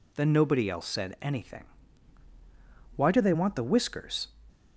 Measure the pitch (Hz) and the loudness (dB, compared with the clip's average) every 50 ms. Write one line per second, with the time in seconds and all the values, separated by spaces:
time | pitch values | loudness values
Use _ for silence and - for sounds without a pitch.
0 | _ _ _ - 143 156 151 151 156 135 143 127 110 95 90 85 - - - 110 | _ _ _ -2 2 4 4 4 4 4 2 2 2 0 -2 -6 -8 -8 -6 -6
1 | 95 92 - _ - 143 143 117 - - - - - - - - - _ - _ | -6 -6 -8 _ -6 -4 -4 -4 -6 -10 -16 -16 -16 -18 -20 -20 -20 _ -20 _
2 | _ - - - - - - - - - - - - - - - - - - - | _ -20 -20 -20 -20 -20 -20 -20 -20 -20 -20 -20 -20 -20 -20 -20 -20 -14 -2 2
3 | 135 165 185 254 202 202 165 156 180 208 - 135 117 123 190 240 - - - - | 2 4 4 4 4 4 2 2 0 -2 -2 -4 -2 2 2 0 0 0 -8 -12
4 | - - - - - - - - - - - _ _ - _ | -10 -10 -10 -10 -10 -12 -16 -20 -20 -20 -20 _ _ -20 _